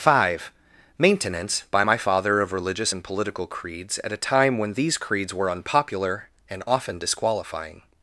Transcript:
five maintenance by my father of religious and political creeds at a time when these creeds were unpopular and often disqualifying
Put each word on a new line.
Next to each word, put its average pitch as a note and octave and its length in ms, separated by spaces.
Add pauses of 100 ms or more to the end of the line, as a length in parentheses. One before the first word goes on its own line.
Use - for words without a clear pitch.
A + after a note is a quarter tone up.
five G2+ 500 (460)
maintenance G#2+ 720
by G2+ 140
my G#2+ 160
father G2+ 420
of F#2+ 140
religious F#2+ 400
and F#2 120
political F#2+ 460
creeds F2 520
at G#2 120
a G#2 60
time C3+ 400
when G#2 160
these C3+ 240
creeds G2 360
were F#2 160
unpopular F#2+ 760 (220)
and F#2+ 160
often A#2+ 320
disqualifying E2+ 880 (180)